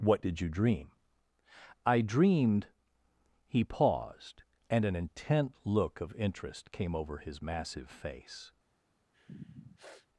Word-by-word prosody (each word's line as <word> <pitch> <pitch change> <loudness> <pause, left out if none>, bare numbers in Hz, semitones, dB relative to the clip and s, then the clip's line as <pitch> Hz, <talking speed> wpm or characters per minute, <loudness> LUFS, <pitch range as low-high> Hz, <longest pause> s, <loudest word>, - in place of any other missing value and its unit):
"What 105 0 +4
did 90 -4 -3
you 90 - -2
dream?" 105 +7 +1 0.9
"I 120 -1 +6
dreamed" 120 - +4 0.8
He - - +2
paused, - - 0 0.3
and 115 -2 +3
an 95 -3 0
intent 130 - -1
look 105 +1 +1
of - - -8
interest 100 -5 -6
came 85 -1 -4
over 75 -2 -6
his 75 -1 -13
massive 80 +1 -7
face. - - -13
105 Hz, 110 wpm, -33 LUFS, 85-115 Hz, 0.9 s, I